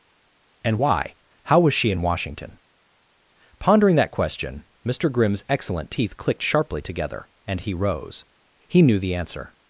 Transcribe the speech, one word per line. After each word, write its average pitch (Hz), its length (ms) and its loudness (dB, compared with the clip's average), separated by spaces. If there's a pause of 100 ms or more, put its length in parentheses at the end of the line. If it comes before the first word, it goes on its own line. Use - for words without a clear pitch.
(640)
And 110 140 0
why 113 380 -2 (300)
how 156 140 4
was 165 160 4
she - 160 2
in 90 120 -2
Washington? 85 580 -6 (960)
Pondering 202 380 4
that 131 160 2
question, 73 520 -4 (200)
Mister 131 240 -2
Grimm's 113 400 0
excellent 92 420 -4
teeth - 260 -4
clicked - 260 -4
sharply 151 400 -2
together 78 460 -8 (180)
and 92 140 -4
he 98 140 -6
rose. 87 500 -4 (440)
He 180 140 6
knew 117 160 6
the 92 160 -2
answer. 82 400 -8 (160)